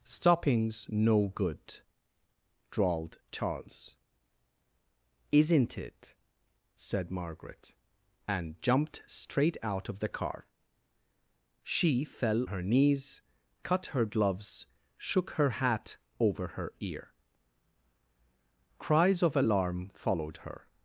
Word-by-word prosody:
"Stopping's 120 - +2
no 105 -1 +3
good," 95 -5 -5 0.9
drawled 85 -5 -1
Charles. - - -6 1.3
"Isn't 150 -3 +5
it?" - - -11 0.6
said 95 -4 -2
Margaret, 85 -3 -9 0.5
and 85 -5 -4
jumped 140 +5 +1
straight 150 +4 +1
out 100 -3 -3
of 100 - -7
the 110 - -2
car. - - -6 1.2
She 145 -6 +2
fell 120 -4 -1
her 100 -7 -5
knees, 135 +7 +3 0.4
cut 185 +1 0
her 120 -6 +1
gloves, 105 -2 0 0.3
shook 185 -1 -1
her 145 -4 +3
hat 120 -4 0 0.2
over - - 0
her - - -6
ear. - - -8 1.6
Cries 175 +4 +4
of 165 -5 +3
alarm 95 -7 +1
followed 80 -6 -3
her. - - -13
110 Hz, 100 wpm, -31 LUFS, 95-145 Hz, 1.6 s, Isn't